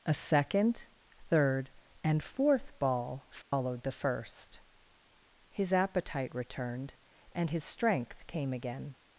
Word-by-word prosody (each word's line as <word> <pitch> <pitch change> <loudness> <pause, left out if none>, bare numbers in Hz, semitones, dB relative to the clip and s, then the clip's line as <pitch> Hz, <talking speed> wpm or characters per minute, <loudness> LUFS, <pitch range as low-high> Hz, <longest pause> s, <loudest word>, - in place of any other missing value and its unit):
A 155 - +3
second, 200 +12 +4 0.4
third, 135 -4 +4 0.3
and 155 -1 +3
fourth 275 -1 +2
ball 130 -1 -1
followed 130 -3 -3
the 135 - -1
first. - - -4 0.9
His 190 -2 -1
appetite 180 -8 +1
returned, 125 +1 -5 0.4
and 170 -2 0
his 165 -1 -2
strength 195 - 0
came 140 -6 -3
again. 125 +2 -7
140 Hz, 110 wpm, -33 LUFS, 130-175 Hz, 0.9 s, second